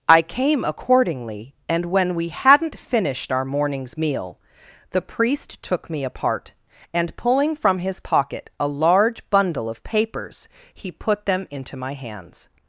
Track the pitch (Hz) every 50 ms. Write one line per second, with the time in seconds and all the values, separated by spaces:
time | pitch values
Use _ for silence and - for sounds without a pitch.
0 | _ - 165 165 160 - - 247 262 294 311 254 139 117 - - - - 254 254
1 | 254 185 147 127 120 113 107 104 113 135 _ _ _ - 165 170 175 175 180 190
2 | 185 180 175 170 170 170 156 - - 262 277 285 320 320 - - - _ - 226
3 | 190 151 123 - - - 135 131 131 135 139 143 147 147 143 135 131 123 - 156
4 | 160 156 135 117 92 92 90 _ _ _ _ _ - - - - _ _ - 185
5 | - - - - 226 233 277 285 - - - - - - 185 - - - 160 147
6 | 135 127 _ - - 123 113 101 _ - _ _ _ _ _ - - _ - 170
7 | 170 165 - - - 240 254 277 285 311 311 - - 202 190 180 175 190 185 -
8 | _ - 165 160 165 _ - - - - _ _ 143 143 143 143 156 165 180 196
9 | 214 233 226 - - _ - 196 196 185 151 139 113 113 113 - _ - - 214
10 | 226 220 - 120 104 90 - - - - _ - - - _ - - 185 - _
11 | - - 208 202 _ - 185 185 190 - 143 135 131 - - 131 127 135 143 131
12 | 131 113 107 98 87 85 - - - _ _ _ _